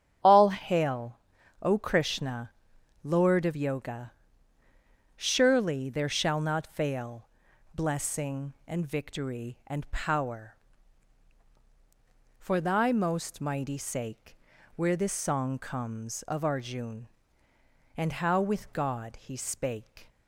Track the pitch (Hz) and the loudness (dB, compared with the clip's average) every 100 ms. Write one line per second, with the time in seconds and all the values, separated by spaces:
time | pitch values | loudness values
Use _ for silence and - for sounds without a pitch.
0 | _ _ 190 202 208 190 - 175 151 123 | _ _ 10 10 10 4 0 2 2 -2
1 | 120 - _ _ - _ - 208 - 175 | -8 -14 _ _ -20 _ 0 0 2 2
2 | 147 - 139 120 117 _ _ - _ _ | 2 -4 -4 -6 -10 _ _ -20 _ _
3 | 143 170 180 180 170 151 143 135 120 117 | 0 4 6 4 2 -2 -2 -2 -6 -10
4 | 123 _ _ _ _ _ _ _ _ _ | -12 _ _ _ _ _ _ _ _ _
5 | _ - - - 254 262 190 139 131 135 | _ -6 -2 4 6 6 2 -2 -2 -2
6 | 147 - 170 151 156 156 - - 147 131 | -2 0 0 0 0 -2 -4 -2 -2 -2
7 | 120 117 - _ _ _ - - 160 143 | -8 -12 -20 _ _ _ -14 -4 -2 0
8 | - - 143 135 139 - - 170 156 151 | -2 -4 -4 -4 -8 -12 -6 -4 -2 -4
9 | - - 135 120 120 123 - 143 - - | -6 -6 -6 -6 -8 -12 -8 -8 -4 -4
10 | - 151 131 113 110 - _ _ - _ | 0 0 0 -6 -14 -20 _ _ -20 _
11 | _ _ - _ _ _ _ _ _ _ | _ _ -20 _ _ _ _ _ _ _
12 | _ _ _ _ - 180 170 196 240 240 | _ _ _ _ -2 0 2 2 2 2
13 | 175 170 - - 147 139 135 143 - 131 | 2 0 -4 -6 -4 -2 -4 -6 -6 -6
14 | 113 110 - - _ - - - 170 175 | -6 -10 -20 -20 _ -20 -18 -2 0 2
15 | 196 - - 139 131 131 - 131 117 113 | -2 -2 -2 0 0 -4 -6 -6 -6 -6
16 | 113 - - 151 156 139 123 123 117 110 | -8 -10 -6 -2 0 -2 -4 -8 -8 -10
17 | 117 _ _ _ _ _ _ _ _ - | -14 _ _ _ _ _ _ _ _ -4
18 | 165 151 175 185 196 202 - - 139 120 | -4 0 2 2 2 -2 -4 -4 -2 -4
19 | 113 - - 131 - - 135 113 - - | -8 -14 -12 -10 -8 -4 -4 -4 -10 -20
20 | - _ | -20 _